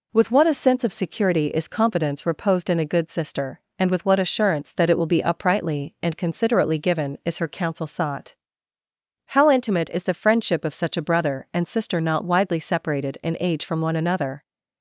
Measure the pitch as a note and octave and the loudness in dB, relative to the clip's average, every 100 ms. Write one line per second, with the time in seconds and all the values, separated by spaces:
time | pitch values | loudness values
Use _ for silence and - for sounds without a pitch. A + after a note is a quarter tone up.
0 | _ G#3+ A3 B3 E4 D4 C4 B3+ A3 - | _ 2 4 4 4 4 2 2 -2 -2
1 | F3 - G3 E3+ D3+ - - - A3+ F3+ | -6 0 2 2 0 -2 -4 0 0 2
2 | D3+ C#3+ F3 D#3+ G#3 F#3 - E3+ D3+ F3 | -2 -2 -4 -2 0 0 2 -2 2 0
3 | E3 - D3+ - C3+ C#3+ _ _ F#3 F3+ | 0 -4 -4 -4 -6 -8 _ _ 0 0
4 | G3 F#3+ F3+ - G#3 D3+ - - E3 E3+ | 2 2 2 0 0 0 -4 0 2 2
5 | E3 E3 - E3 F#3 F#3+ E3+ D3 C#3+ _ | 2 0 0 -2 0 0 -2 -4 -6 _
6 | F3 D#3+ E3+ - A3+ G3+ D3+ D#3 F3+ E3 | -6 -2 -4 -2 0 2 2 0 0 -2
7 | C#3+ C#3 - - E3 - E3+ D#3+ D#3 - | -4 -4 -6 -4 -6 -4 -6 -4 -8 -4
8 | D3+ C#3 - _ _ _ _ _ _ _ | -4 -6 -12 _ _ _ _ _ _ _
9 | _ _ _ C#4 D4+ C4 A3+ F3+ E3 F3+ | _ _ _ 4 6 4 2 0 0 -2
10 | - - G#3+ A3+ - D#3+ D#3+ - E3 - | -2 0 2 2 2 0 -2 -4 -4 -2
11 | D3+ E3+ D#3+ C3+ - F3 F3 A3+ - E3+ | 0 0 0 -4 -4 -4 -2 -2 -2 -2
12 | E3 D#3 E3+ F3+ G3 E3 - E3+ - C#3+ | 0 -2 0 0 2 -2 -2 -4 -2 -2
13 | C3+ - E3 E3 F3+ D#3 - D#3+ D#3+ D#3+ | -4 -4 -6 -2 -2 -2 -2 -2 0 0
14 | E3+ F3+ C3+ C#3+ _ _ _ _ | 0 -2 -4 -6 _ _ _ _